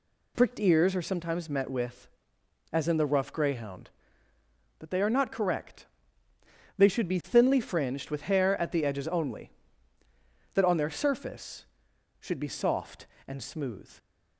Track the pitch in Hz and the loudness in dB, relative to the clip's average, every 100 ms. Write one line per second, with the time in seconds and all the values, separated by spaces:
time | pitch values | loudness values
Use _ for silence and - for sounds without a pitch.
0 | _ _ _ - 240 - 202 160 180 180 | _ _ _ 0 0 4 4 4 4 0
1 | 165 180 170 170 156 139 131 127 120 - | -4 -4 -2 -6 -2 -4 -2 -4 -4 -8
2 | - _ _ _ _ _ _ 165 147 160 | -20 _ _ _ _ _ _ -2 0 0
3 | 147 143 131 - 143 127 110 95 101 _ | 2 0 0 -2 0 -2 -8 -12 -16 _
4 | _ _ _ _ _ _ _ _ 156 180 | _ _ _ _ _ _ _ _ -4 0
5 | 208 247 277 - 196 127 - - - _ | 2 2 0 -2 -2 -2 -6 -20 -20 _
6 | _ _ _ _ _ - - - 202 233 | _ _ _ _ _ -20 -20 4 4 4
7 | 175 185 - 240 254 269 202 170 131 139 | -2 -2 4 6 6 4 2 -2 0 -4
8 | - 147 - 190 190 196 165 170 143 139 | -4 -6 0 2 2 0 0 0 0 -2
9 | 135 175 147 101 104 _ _ _ _ _ | -2 -2 -2 -6 -12 _ _ _ _ _
10 | _ _ _ _ _ - 185 170 151 - | _ _ _ _ _ 2 2 2 0 0
11 | 294 269 101 95 - - - _ _ _ | -2 0 -6 -10 -14 -16 -20 _ _ _
12 | _ _ - 135 147 - 185 107 - - | _ _ -8 -6 -6 -2 -2 -2 -4 -18
13 | - _ - 135 - 160 139 98 - - | -20 _ -12 -10 -8 -6 -6 -6 -16 -20
14 | _ _ _ | _ _ _